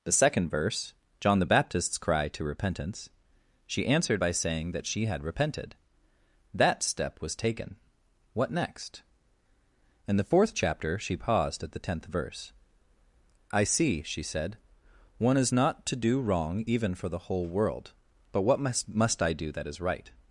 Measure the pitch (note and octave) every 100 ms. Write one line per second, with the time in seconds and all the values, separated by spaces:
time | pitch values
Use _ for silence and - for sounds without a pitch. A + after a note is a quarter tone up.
0 | - - C#3 A2+ E2+ D2+ F2+ - - _
1 | _ _ G#2 G2+ E2+ A#2 D3 F2+ - -
2 | - D#2 D2+ - D2+ D2 G2 E2 D2+ -
3 | - _ _ _ _ _ - - - D3+
4 | - G#2 F2 F2 - D#2+ E2+ D#2+ - G#2
5 | A2 D#2 D2+ - D3+ - - - _ _
6 | _ _ _ _ _ - D#3 - - -
7 | C#2+ - D#2 - A2+ A2+ - F#2+ _ _
8 | _ _ _ G#2+ B2+ E3 C#3+ - - -
9 | _ _ _ _ _ _ _ _ _ _
10 | - G2+ G2 F3 A3 - E2+ D2+ D#2 F#2+
11 | - F2 - G#2+ D2 - D#2+ - - E2+
12 | - F2 B1 - - - _ _ _ _
13 | _ _ _ _ _ G#2 G#2 - D#3+ D#2+
14 | - - D2+ D#2 E2 G#2+ _ _ _ -
15 | - - A2+ C3+ B2+ B2 C#3+ - - B2+
16 | A2+ C3 A2+ F2+ D#2+ F#2+ A2+ A#2 G#2+ F2+
17 | F#2 E2 - F#2 E2+ F#2 G#2 B1+ - _
18 | _ _ _ G2+ G2 C3 C#3 A2+ - G#2
19 | A2+ - E2 D#2 D#2+ D2+ D2 D2 F2+ E2+
20 | - - _